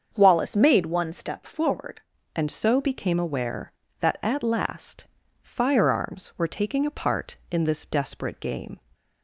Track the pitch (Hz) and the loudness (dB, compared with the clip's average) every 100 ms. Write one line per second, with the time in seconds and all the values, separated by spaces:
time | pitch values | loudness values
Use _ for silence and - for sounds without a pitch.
0 | _ - 196 170 - 202 285 233 160 170 | _ 6 6 6 2 4 6 6 2 -2
1 | 165 165 - 135 - - 311 - - - | -2 -4 -6 -8 -10 -2 -2 -2 -8 -16
2 | _ _ _ - 151 - 214 254 - 262 | _ _ _ -4 -4 0 2 2 0 -2
3 | 185 175 170 139 120 127 - _ _ _ | 0 0 0 -2 -4 -6 -10 _ _ _
4 | 165 - 214 285 233 220 - - - - | -2 0 -2 -2 -2 -2 -2 -6 -16 -18
5 | - _ _ _ - - 254 277 147 107 | -20 _ _ _ -12 -2 2 4 4 2
6 | - 180 - - 170 - 214 277 294 - | -2 -8 -14 -4 -4 -2 -2 0 -2 -2
7 | - 101 - - _ 170 156 151 - 147 | -2 -2 -4 -18 _ 0 0 -2 -2 -4
8 | 139 - 120 - 131 123 - - _ _ | -4 -6 -6 -6 -6 -6 -8 -14 _ _
9 | _ _ | _ _